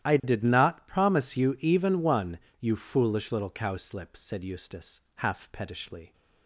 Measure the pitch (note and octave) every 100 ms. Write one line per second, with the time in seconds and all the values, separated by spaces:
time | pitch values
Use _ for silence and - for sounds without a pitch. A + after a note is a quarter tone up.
0 | C#3+ D3+ C3 A2+ A#2 B2 D3+ - _ F#3+
1 | G3 F3+ B2+ B2+ C3 C3+ D#3+ F3+ F#3+ F#3
2 | D#3+ B2 F2+ E2+ _ _ A2+ G#2+ - C#3
3 | A#2 G#2+ - A2+ G2 - G#2+ F#2+ - G2+
4 | E2 - - G2+ F#2 F2+ - F2+ - -
5 | _ - G#2+ - - - F#2+ F2+ - F2
6 | D#2+ _ _ _